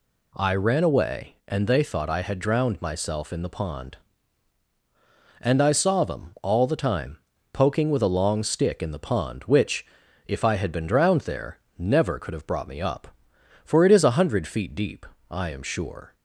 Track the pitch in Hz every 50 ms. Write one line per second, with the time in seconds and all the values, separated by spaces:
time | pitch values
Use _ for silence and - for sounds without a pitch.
0 | _ _ _ _ _ _ _ - 98 95 95 98 95 113 127 151 180 170 143 120
1 | 78 55 67 57 - - _ _ _ - - 101 104 98 123 143 147 - - 85
2 | 76 80 78 87 92 - 101 92 92 104 110 120 131 123 101 - - 80 76 -
3 | - - 80 76 78 - 87 85 85 87 - - 104 90 76 65 65 - - -
4 | _ _ _ _ _ _ _ _ _ _ _ _ _ _ _ _ _ _ _ _
5 | _ _ _ _ _ _ _ _ - 117 131 135 143 147 147 - - 190 190 185
6 | 143 90 71 55 - 82 - - - 95 104 120 127 127 156 - 139 131 101 82
7 | 67 67 76 _ _ _ _ _ _ _ - - 135 139 - - 151 156 151 123
8 | 110 95 90 92 95 101 107 107 107 - - - - - 73 - - 80 76 71
9 | - - 127 107 78 64 60 - - - 135 143 113 - - - - _ _ _
10 | _ _ _ _ _ - 101 - - 113 110 92 101 90 78 85 82 82 104 135
11 | 160 185 185 143 - - 73 57 57 - - _ _ _ _ - 87 98 127 160
12 | - - 73 - - - 82 78 - - 87 73 65 64 67 73 90 90 65 -
13 | - - _ _ _ _ _ _ _ _ - - _ - - 160 175 190 214 196
14 | 156 127 117 151 190 156 110 95 78 - - 113 98 - 73 101 107 - - -
15 | - - - _ _ _ - 90 90 82 71 67 - - - - 82 58 - -
16 | - - _ _